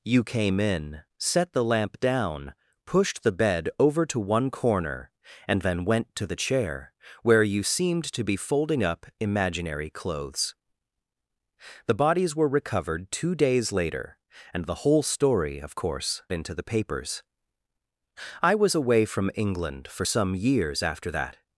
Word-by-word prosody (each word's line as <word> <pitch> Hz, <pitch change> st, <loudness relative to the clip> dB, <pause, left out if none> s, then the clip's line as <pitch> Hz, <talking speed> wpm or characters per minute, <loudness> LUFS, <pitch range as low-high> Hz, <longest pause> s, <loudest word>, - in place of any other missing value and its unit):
You 125 Hz, +3 st, +4 dB
came 105 Hz, -4 st, 0 dB
in, 80 Hz, -7 st, -2 dB, 0.2 s
set 175 Hz, 0 st, +2 dB
the 125 Hz, -, +2 dB
lamp 110 Hz, -3 st, 0 dB
down, 95 Hz, -, -1 dB, 0.3 s
pushed 195 Hz, +2 st, +2 dB
the -, -, +3 dB
bed 95 Hz, -4 st, +1 dB
over 155 Hz, +3 st, +5 dB
to 130 Hz, -, -2 dB
one 110 Hz, +5 st, +1 dB
corner, 85 Hz, -, -1 dB, 0.4 s
and 100 Hz, -2 st, +2 dB
then 90 Hz, -2 st, -1 dB
went 115 Hz, +2 st, 0 dB
to 105 Hz, -, -3 dB
the -, -, -6 dB
chair, 85 Hz, -, -1 dB, 0.3 s
where 115 Hz, -1 st, +7 dB
you 105 Hz, -1 st, 0 dB
seemed 170 Hz, -, +1 dB
to 135 Hz, -4 st, -3 dB
be 100 Hz, -1 st, 0 dB
folding 145 Hz, -, 0 dB
up 85 Hz, -3 st, -2 dB
imaginary 85 Hz, -8 st, -2 dB
clothes.' 70 Hz, -7 st, -4 dB, 1.3 s
"The -, -, +3 dB
bodies 165 Hz, +3 st, +2 dB
were 155 Hz, -1 st, +4 dB
recovered 95 Hz, -, -2 dB
two 175 Hz, +3 st, -1 dB
days 125 Hz, -, +3 dB
later, 85 Hz, -5 st, -3 dB, 0.3 s
and 85 Hz, -1 st, -5 dB
the 85 Hz, -2 st, -6 dB
whole 150 Hz, +1 st, +5 dB
story 75 Hz, -, +1 dB
of 75 Hz, +1 st, -13 dB
course -, -, -3 dB
into 80 Hz, -3 st, -5 dB
the -, -, -7 dB
papers. 110 Hz, -2 st, -4 dB, 1.2 s
I -, -, +6 dB
was 205 Hz, -4 st, +4 dB
away 120 Hz, -8 st, +4 dB
from 100 Hz, -2 st, -2 dB
England 85 Hz, -10 st, -4 dB
for -, -, -5 dB
some 95 Hz, -2 st, +1 dB
years 110 Hz, -, +1 dB
after -, -, -3 dB
that. -, -, -4 dB
105 Hz, 155 wpm, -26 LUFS, 85-135 Hz, 1.3 s, where